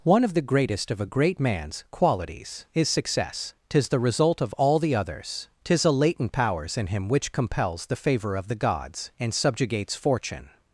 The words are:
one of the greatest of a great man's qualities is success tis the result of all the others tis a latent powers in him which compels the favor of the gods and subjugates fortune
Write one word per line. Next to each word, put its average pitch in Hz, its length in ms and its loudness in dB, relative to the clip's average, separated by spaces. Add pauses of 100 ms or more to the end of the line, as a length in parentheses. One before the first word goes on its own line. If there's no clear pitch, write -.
one 202 200 6
of 214 100 0
the 165 80 2
greatest 131 480 0
of 101 100 -4
a 104 60 0
great 143 360 0
man's 87 520 -2
qualities 110 800 0
is 165 140 2
success - 640 -4 (140)
tis 143 220 2
the 135 100 2
result 156 400 2
of 117 140 -4
all 147 260 4
the 151 160 2
others - 540 -6 (140)
tis 170 200 2
a 165 80 6
latent 139 400 2
powers 92 460 -2
in 101 100 -2
him 98 220 -2
which 143 240 0
compels 101 520 -2
the - 120 -4
favor 107 360 0
of 95 140 -4
the 113 80 -4
gods 87 640 -4
and 117 140 -2
subjugates 113 640 -2
fortune 101 560 -4 (220)